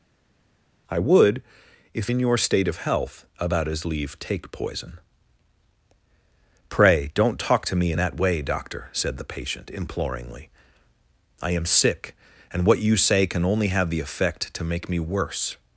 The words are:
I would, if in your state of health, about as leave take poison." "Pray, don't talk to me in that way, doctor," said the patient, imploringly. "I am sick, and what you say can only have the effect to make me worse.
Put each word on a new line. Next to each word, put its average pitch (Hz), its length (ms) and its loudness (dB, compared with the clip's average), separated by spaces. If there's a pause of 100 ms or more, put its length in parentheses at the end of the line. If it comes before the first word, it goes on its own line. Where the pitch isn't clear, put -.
(880)
I 90 80 -2
would, 120 440 4 (520)
if 110 160 -4
in 123 120 0
your 123 180 2
state 98 300 2
of - 120 -4
health, 85 460 -4 (140)
about 85 300 0
as 78 160 -6
leave 76 340 -4
take - 320 -6
poison." - 480 -8 (1700)
"Pray, 80 460 6
don't 110 240 2
talk - 280 0
to 92 100 -2
me 87 160 2
in 78 80 0
that 80 220 -2
way, 87 260 0
doctor," - 480 -6
said 69 260 -4
the 69 60 -12
patient, - 480 -10
imploringly. 64 800 -8 (920)
"I 85 80 -4
am 85 160 0
sick, - 500 0 (380)
and 87 100 0
what 98 140 6
you 107 180 2
say 98 300 4
can 90 180 -2
only 104 260 2
have 92 200 0
the 80 120 -2
effect - 520 -4
to - 100 -6
make 85 240 -4
me 87 120 -2
worse. 85 580 -4 (180)